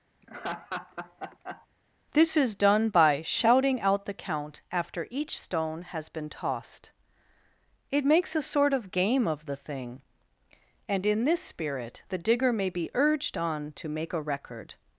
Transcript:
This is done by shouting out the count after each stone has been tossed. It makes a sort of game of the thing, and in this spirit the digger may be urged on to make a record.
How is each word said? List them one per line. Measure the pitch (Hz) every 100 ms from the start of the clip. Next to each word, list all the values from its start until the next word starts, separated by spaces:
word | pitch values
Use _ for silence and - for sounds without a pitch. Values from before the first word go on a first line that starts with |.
| _ _ - - 170 175 - 180 - - 175 _ - - - - _ _ _ _ _
This | 285 320 311
is | 254 202
done | 202 208 220
by | 185 156 143
shouting | - - 233 254 269 254
out | 196 196 202
the | 196
count | - 156 147 - _
after | 180 170 - 160
each | 262 302 -
stone | - 165 160 160
has | 180 165 151
been | 160 151
tossed. | - 160 123 - - - _ _ _ _ _ _ _ _ _ _
It | 285
makes | 277 320 - 320
a |
sort | - 294 285
of | 262 196
game | 180 190 269 196
of | 147 151
the | 139
thing, | - 139 123 127 _ _ _ _ _ _ _ _ -
and | 196 202
in | 208 254
this | 339
spirit | - - 156 135 117 - _
the | 185
digger | 190 233 254
may | 220 190
be | 175 165 247
urged | 294 302 - 180
on | 170 151 147
to | - 156
make | 156 160
a | 165
record. | 151 139 - 117 - - _